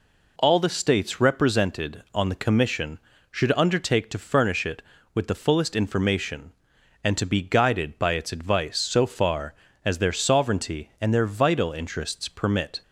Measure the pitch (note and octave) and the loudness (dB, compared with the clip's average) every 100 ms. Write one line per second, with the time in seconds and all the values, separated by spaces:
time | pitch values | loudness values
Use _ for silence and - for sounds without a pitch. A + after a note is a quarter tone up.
0 | _ _ _ - C#3 F3 E3+ - - A#2 | _ _ _ 0 4 4 2 0 2 2
1 | F#2 - C3 C3+ C#3 A2 F#2+ - D#2 - | 0 2 2 4 2 2 0 -2 -8 -10
2 | - G#2 F#2+ F2+ - G#2+ B2+ - D#2 D#2 | -6 -2 -2 0 2 2 2 -2 -8 -10
3 | _ _ _ - B2+ C#3 E3+ F3 - A#2 | _ _ _ -2 2 2 2 0 0 -2
4 | - G#2+ - C#3 A2 F2+ E2+ D#2+ _ _ | 0 -10 -2 0 0 -2 -6 -8 _ _
5 | _ - F#2+ F#2 - D#3 D#3+ A2+ G2 G2 | _ -6 -4 -2 0 0 0 -2 -2 0
6 | G2 F#2+ - D2 D2+ _ _ _ _ _ | 0 0 -4 -10 -14 _ _ _ _ _
7 | G#2 G2+ F#2+ G2+ F2+ A#2 B2 G#2 D2+ - | -4 -2 0 -2 2 2 2 0 -6 -2
8 | F2+ E2 - E2 E2+ G2 D2+ - - A#2+ | -2 -2 -4 -10 0 0 0 -6 0 0
9 | B2+ - F#2 D#2 D2 _ _ _ G#2 E2+ | 0 0 0 0 -6 _ _ _ -4 0
10 | F#2+ - - C3+ B2+ F#2+ - D#2 D2+ _ | 0 0 2 2 2 -2 -4 -8 -10 _
11 | A2 A#2 A2 G#2 C#3+ D#3+ E2+ D#2 E2 - | 0 2 0 2 2 2 -2 -4 -8 -8
12 | D2+ - - - G#2 G2+ D#2 - _ | -8 -8 -12 -4 0 0 -2 -10 _